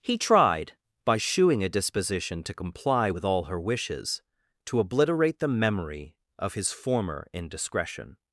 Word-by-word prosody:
He 245 -1 0
tried, 220 -1 +5 0.3
by 115 -2 +4
shewing 150 - +4
a 95 - 0
disposition 95 -2 -2
to - - -7
comply 110 +4 0
with 90 +1 -4
all 95 -3 +1
her 85 +3 -6
wishes, 115 +7 -3 0.5
to 120 -1 -1
obliterate 155 - +2
the 155 - 0
memory 85 - -2 0.2
of - - -5
his - - -1
former 95 - -3
indiscretion. 85 -2 -6
105 Hz, 145 wpm, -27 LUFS, 90-130 Hz, 0.5 s, tried